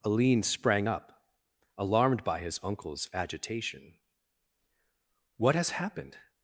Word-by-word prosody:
Aline 115 +3 +4
sprang 100 +2 +2
up, 110 - -5 0.5
alarmed 110 +4 +3
by 80 - -1
his 85 -2 -5
uncle's 95 -7 -6
agitation. 110 -1 -6 1.4
"What 130 +7 +5
has 170 0 +2
happened?" 200 - -6
110 Hz, 105 wpm, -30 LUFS, 100-130 Hz, 1.4 s, What